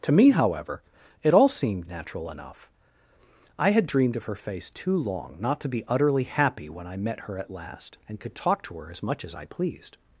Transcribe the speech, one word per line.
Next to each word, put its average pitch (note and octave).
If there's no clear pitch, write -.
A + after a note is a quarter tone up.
To -
me, A3+
however, E2+
it D#3
all A#3
seemed G2
natural E2
enough. D2
I F3
had G#3
dreamed C3
of A#2
her G#2+
face F#2+
too -
long F2
not B2
to C#3+
be A#2+
utterly C#3
happy C#3
when F2
I F#2
met G#2+
her G2
at F#2+
last -
and G#2+
could -
talk G3
to E2+
her D#2
as -
much -
as -
I D2+
pleased. -